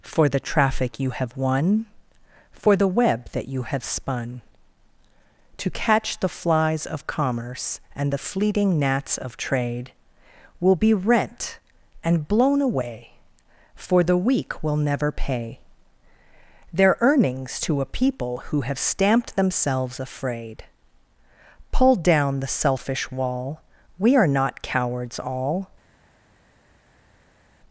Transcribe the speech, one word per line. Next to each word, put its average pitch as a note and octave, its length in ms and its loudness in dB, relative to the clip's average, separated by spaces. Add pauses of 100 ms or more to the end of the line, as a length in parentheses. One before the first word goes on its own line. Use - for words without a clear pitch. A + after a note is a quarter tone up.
For - 260 0
the C3+ 120 0
traffic C3 600 0
you C3 120 -2
have B2 260 -6
won, C#3+ 480 0 (680)
For G#3 220 4
the G3 120 2
web F3+ 440 0
that B2 160 -6
you C3 160 -4
have B2+ 200 -4
spun, B2 580 -6 (1160)
To - 120 -4
catch - 500 -2
the F#3+ 80 0
flies D#3+ 580 0
of - 200 -8
commerce B2 760 -4 (140)
and C#3+ 180 -2
the C#3 60 -2
fleeting G3+ 600 0
gnats C#3 400 -2
of - 180 -10
trade B2 540 -4 (720)
Will F3+ 160 4
be A3 180 4
rent F#3+ 640 0 (440)
and E3 260 2
blown C#4 340 2
away, B2 540 -4 (580)
For F3+ 280 2
the F3+ 140 2
weak F#3+ 460 0
will D3+ 140 0
never D3 360 0
pay A#2 460 0 (1120)
Their F#3 280 4
earnings D#3+ 600 2
to C#3+ 200 0
a C3+ 60 -2
people C3 600 -2
who C#3+ 160 0
have C#3 160 -4
stamped - 580 0
themselves C3+ 640 -2
afraid. A#2 640 -8 (1080)
Pull B3+ 260 6
down D3 440 2
the C3+ 60 -4
selfish - 640 -2
wall! C3 520 -6 (360)
We A#3 160 4
are G3+ 140 6
not C3+ 340 0
cowards B2 560 -4
all! C3+ 520 -4 (2000)